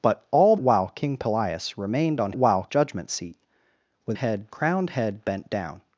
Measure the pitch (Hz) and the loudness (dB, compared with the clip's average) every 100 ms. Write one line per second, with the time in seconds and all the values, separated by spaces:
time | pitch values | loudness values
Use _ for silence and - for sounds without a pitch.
0 | 117 101 _ 143 202 214 127 104 95 - | 2 0 _ 4 4 4 4 2 0 -4
1 | 147 135 117 107 101 82 - - 101 127 | -4 -2 -2 0 -2 -4 -8 -8 -4 0
2 | 160 143 101 127 123 95 92 147 143 98 | 0 0 -2 2 4 2 2 0 0 -4
3 | - - 87 - _ _ _ _ _ _ | -8 -10 -10 -14 _ _ _ _ _ _
4 | - 107 123 104 107 - 156 185 180 131 | -6 -2 -2 -2 -8 -4 -2 0 -2 -2
5 | 110 101 - 98 - 104 85 85 _ | -2 -4 -6 -6 -4 -6 -6 -12 _